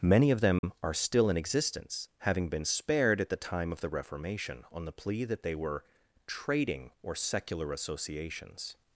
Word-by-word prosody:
Many 110 +11 +9
of 120 -5 +3
them 90 -4 +4
are 80 -1 -2
still 115 +4 +5
in 90 - +2
existence, 80 - -1
having 95 -3 +1
been 75 +1 -3
spared 120 - +4
at 95 - -2
the - - +1
time 85 -1 -4
of 85 - -7
the - - -2
Reformation 80 -4 -5
on 85 0 -8
the 80 - -7
plea 105 +9 -3
that 115 -3 -4
they 85 - -1
were 75 -2 -4 0.4
trading 140 - -1
or - - -5
secular 80 -3 -2
associations. 75 +2 -6
90 Hz, 175 wpm, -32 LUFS, 80-105 Hz, 0.4 s, Many